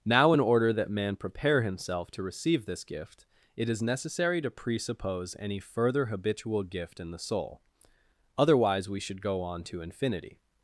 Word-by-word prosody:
Now 135 +9 +8
in 155 - +7
order 115 -3 +5
that 110 -3 -1
man 100 -1 -1
prepare 135 +9 +2
himself 90 -4 -4
to - - -8
receive 110 - 0
this 90 -2 -6
gift, - - -12 0.3
it 115 +1 -2
is 115 0 -1
necessary 160 +8 0
to 130 - -2
presuppose 110 -6 -4
any 100 -1 -5
further 125 +8 +1
habitual 105 0 -2
gift 90 -1 -9
in 85 -2 -9
the 85 - -11
soul, 85 - -4 0.8
otherwise 95 0 +5
we 100 0 -5
should 100 -1 -7
go 95 -2 -2
on 90 -1 -7
to 85 0 -9
infinity. 105 +9 -4
105 Hz, 170 wpm, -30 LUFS, 95-120 Hz, 0.8 s, Now